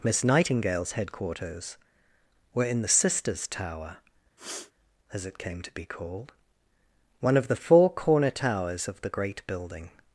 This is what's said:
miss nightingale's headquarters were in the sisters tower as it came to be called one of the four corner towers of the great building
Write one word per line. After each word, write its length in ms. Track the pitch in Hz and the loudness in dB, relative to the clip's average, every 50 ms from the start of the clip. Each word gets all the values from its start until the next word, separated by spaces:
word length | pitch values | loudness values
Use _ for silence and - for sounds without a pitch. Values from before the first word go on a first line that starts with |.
| - | 0
miss 200 | 117 104 - - | 0 0 2 2
nightingale's 680 | 123 131 160 175 - 135 117 104 95 90 87 90 - - | 4 4 4 4 2 0 0 0 0 -2 -2 -4 -4 -4
headquarters 840 | 117 101 - - - 104 87 82 - 95 85 82 85 - - - _ _ _ _ _ _ _ _ _ _ _ _ _ _ _ _ | -6 -6 -6 -8 -8 -6 -6 -6 -6 -8 -10 -10 -12 -12 -14 -16 _ _ _ _ _ _ _ _ _ _ _ _ _ _ _ _
were 100 | 123 123 | -2 0
in 160 | 120 123 120 | 0 0 -2
the 60 | 110 | 2
sisters 600 | 107 - - - 185 - - - 120 92 - - | 4 4 4 4 2 0 0 -2 -2 -4 -4 -6
tower 500 | - - - 95 85 80 80 80 80 - - _ _ _ _ _ _ _ _ - - - - - - _ _ _ _ _ _ _ _ | -8 -6 -8 -6 -6 -6 -8 -10 -12 -14 -16 _ _ _ _ _ _ _ _ -14 -12 -12 -12 -14 -16 _ _ _ _ _ _ _ _
as 140 | - 101 90 | -10 -10 -10
it 140 | 95 - - | -10 -12 -10
came 240 | - 95 87 90 87 | -10 -10 -8 -8 -12
to 80 | - | -12
be 140 | _ - 87 | _ -14 -12
called 480 | _ - - 90 85 90 98 127 - _ _ _ _ _ _ _ _ _ _ _ _ _ _ _ _ _ _ | _ -10 -10 -10 -10 -10 -10 -12 -14 _ _ _ _ _ _ _ _ _ _ _ _ _ _ _ _ _ _
one 160 | - 135 135 | 2 4 4
of 120 | 139 123 | 4 2
the 80 | - 123 | 2 -4
four 360 | - - - 165 170 180 185 | -4 6 8 10 10 10 8
corner 380 | - - - 165 156 147 143 135 | 2 -2 2 4 4 4 4 2
towers 580 | - - 135 127 110 95 90 87 90 90 - | 0 0 0 0 0 0 -2 -2 -4 -4 -6
of 140 | - 95 - | -8 -8 -6
the 80 | - 98 | -8 -6
great 340 | - - 101 98 98 - _ | -4 -4 -4 -4 -6 -8 _
building 420 | - 95 90 90 85 90 82 82 87 _ - _ _ | -8 -8 -8 -8 -10 -12 -12 -14 -16 _ -20 _ _